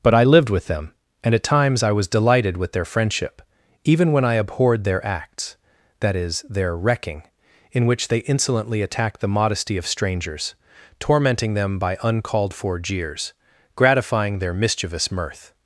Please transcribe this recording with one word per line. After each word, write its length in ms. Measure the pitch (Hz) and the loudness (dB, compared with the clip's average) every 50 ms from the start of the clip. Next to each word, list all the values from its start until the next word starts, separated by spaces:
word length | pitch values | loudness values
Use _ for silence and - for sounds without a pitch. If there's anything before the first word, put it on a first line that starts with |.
| - | 6
But 100 | 117 107 | 6 6
I 80 | 117 123 | 6 6
lived 260 | 131 151 170 147 110 | 8 6 6 6 4
with 160 | 101 90 - | -2 -2 -2
them, 260 | - 85 76 80 80 _ _ _ _ _ _ - | -2 -6 -6 -6 -12 _ _ _ _ _ _ 0
and 120 | 117 113 | 2 2
at 80 | 110 - | 2 2
times 400 | - 151 147 143 139 131 113 120 | 2 2 2 4 2 2 2 2
I 80 | 107 | 2
was 160 | 104 104 98 | 2 0 -2
delighted 500 | - - 110 107 120 123 127 110 95 87 | 0 0 2 4 4 4 4 2 0 -2
with 140 | 90 92 - | -2 -6 -4
their 140 | - 92 85 | -4 -6 -6
friendship, 560 | - - 113 110 110 - - - - _ - - _ _ _ _ _ _ _ _ | -2 -2 0 0 0 -2 -4 -6 -8 _ -16 -20 _ _ _ _ _ _ _ _
even 280 | 147 160 160 180 165 | 2 4 4 4 2
when 140 | 151 139 131 | 2 2 2
I 100 | 120 117 | 2 2
abhorred 480 | 110 104 - - - 127 123 117 110 98 | 0 0 -2 0 2 2 2 2 2 0
their 200 | 101 92 95 - | -2 -2 -2 -2
acts 520 | 104 98 82 - _ _ - - - - _ _ _ _ _ _ _ _ _ | -4 -6 -6 -8 _ _ -12 -12 -12 -14 _ _ _ _ _ _ _ _ _
(that 160 | - 104 95 | -2 -2 -2
is, 280 | 90 87 85 85 - - - | -2 -4 -4 -6 -8 -8 -6
their 260 | 101 98 92 90 85 | -4 -2 -2 -2 -2
"wrecking") 460 | 85 92 117 120 - - 87 78 78 - _ _ _ _ _ _ _ _ _ | -2 0 -2 -2 -2 -4 -12 -12 -14 -18 _ _ _ _ _ _ _ _ _
in 140 | - 131 120 | -2 0 2
which 220 | 120 123 - - | 2 2 0 0
they 120 | - 117 117 | -2 -2 -2
insolently 640 | - - 139 139 - - 127 113 107 113 113 107 | 0 -2 0 0 0 0 -2 -2 -2 -4 -4 -4
attacked 400 | 101 - - - 117 107 - - | -4 -4 -2 -2 -2 -4 -4 -4
the 60 | - | -4
modesty 500 | 101 101 104 107 107 104 - - - 104 | -2 0 2 2 0 0 -2 -4 -4 -4
of 80 | 92 82 | -4 -4
strangers, 720 | - - - 107 95 92 87 82 82 78 76 - - - _ _ _ _ - - - _ _ | -6 -4 -2 -2 -2 -2 -4 -6 -8 -8 -8 -10 -10 -12 _ _ _ _ -20 -20 -20 _ _
tormenting 540 | - - 147 147 143 131 120 - 120 107 104 | 0 2 2 2 4 2 0 0 -2 -2 0
them 240 | 104 101 98 98 | -2 -2 -2 -2
by 220 | 92 95 92 95 - | -2 -2 -4 -4 -2
uncalled 540 | - 117 113 113 - - - 107 101 98 - | -2 -2 -2 -2 -2 -2 -2 -2 -2 -2 -4
for 240 | - - 98 90 87 | -6 -4 -4 -4 -4
jeers, 540 | 85 - 98 92 82 78 73 - - - _ _ _ _ _ _ _ _ _ | -4 -6 -6 -4 -6 -6 -8 -10 -12 -12 _ _ _ _ _ _ _ _ _
gratifying 640 | - 131 127 135 131 117 - 123 110 104 101 101 95 | 4 4 6 6 4 0 0 -2 0 0 -2 -2 -2
their 160 | 92 87 87 | -4 -4 -2
mischievous 560 | 92 110 110 - - - 85 85 82 - - | 0 0 -2 -2 -4 -6 -8 -6 -6 -6 -4
mirth. 420 | 98 90 85 71 - - - - _ _ _ | -4 -6 -6 -8 -10 -16 -20 -20 _ _ _